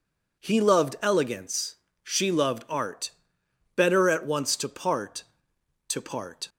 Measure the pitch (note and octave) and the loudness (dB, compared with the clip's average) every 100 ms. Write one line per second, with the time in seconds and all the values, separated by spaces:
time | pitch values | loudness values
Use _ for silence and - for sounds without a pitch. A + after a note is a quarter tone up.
0 | _ _ _ _ - A3 G#3 F3+ C#3+ - | _ _ _ _ 0 2 6 4 2 -2
1 | G#3 F#3+ B2+ G2+ F#2 - - - _ _ | 0 0 0 -6 -6 -6 -6 -12 _ _
2 | - - G3 E3 C#3 A#2 - D3 G#2+ - | -6 -2 0 2 0 -2 -6 -6 -6 -8
3 | - _ _ _ _ _ _ - F3+ F#3 | -12 _ _ _ _ _ _ 2 4 4
4 | F#3 D#3+ C#3+ D3 C3 - C3+ - F3+ C#3 | 4 2 0 -2 -2 -2 -4 -4 -2 -2
5 | G2+ - - _ _ _ _ _ _ C3 | -4 -12 -18 _ _ _ _ _ _ -8
6 | - B2+ F#2 E2+ - | -8 -10 -10 -14 -16